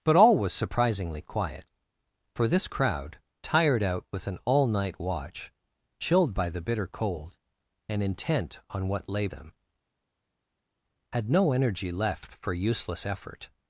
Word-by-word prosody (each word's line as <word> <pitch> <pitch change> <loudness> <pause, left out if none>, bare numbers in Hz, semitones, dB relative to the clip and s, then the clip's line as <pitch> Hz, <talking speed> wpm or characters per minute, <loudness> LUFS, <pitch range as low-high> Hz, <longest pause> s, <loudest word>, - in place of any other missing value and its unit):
But 155 0 +5
all 220 +5 +10
was - - 0
surprisingly 95 -10 0
quiet, - - -5 0.7
for 115 - +2
this 185 - +2
crowd, 85 - -2 0.2
tired 150 -8 +4
out 90 -2 -2
with 95 - -7
an 95 -3 -5
all 135 +3 +5
night 100 -6 -1
watch, 85 -5 -6 0.5
chilled 175 - +4
by 90 -2 -1
the 90 +1 -6
bitter 105 +1 -2
cold, 90 -5 -5 0.5
and 105 -1 -2
intent 95 -2 -1
on 95 -1 -3
what 100 -1 -4
lay 100 +1 -1
them, 80 -4 -11 1.6
had 120 -1 -2
no 180 -4 +5
energy 105 -9 0
left 105 +5 -3
for - - -4
useless 105 +6 -1
effort. - - -8
100 Hz, 145 wpm, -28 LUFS, 90-125 Hz, 1.6 s, all